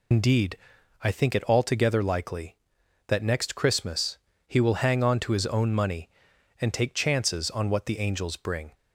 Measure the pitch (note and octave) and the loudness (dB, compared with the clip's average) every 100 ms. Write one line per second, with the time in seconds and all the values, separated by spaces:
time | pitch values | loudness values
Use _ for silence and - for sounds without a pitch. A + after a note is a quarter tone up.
0 | _ A#2 A#2+ B2+ G2 - - - _ _ | _ 2 4 2 0 -6 -20 -20 _ _
1 | G#2+ - C3+ G#2+ - A#2 - A2+ A2+ A2 | -4 0 0 0 4 2 4 2 2 2
2 | G2 F2+ - F2 E2 _ _ _ _ _ | 0 -2 -4 -8 -10 _ _ _ _ _
3 | - G#2 G#2+ B2 - - C#3 - F2 D#2+ | -2 -2 0 -2 -4 0 0 0 -4 -6
4 | - - _ _ _ B2 A#2 G#2+ C3 B2+ | -6 -8 _ _ _ 2 2 2 0 2
5 | B2 A#2+ - G#2 G2 A2 A2+ G#2+ G2+ E2+ | 2 0 0 -2 0 0 0 0 0 -4
6 | - _ _ _ _ _ A#2 - B2 - | -10 _ _ _ _ _ -4 -2 -4 -2
7 | D3+ C#3 A#2 F2 D#2+ A2 G#2 G2+ - G#2 | -2 0 -2 -4 -4 -2 0 0 -2 -4
8 | G#2 F#2 F2+ - - E2+ D#2 _ _ | -2 -2 -6 -6 -6 -6 -8 _ _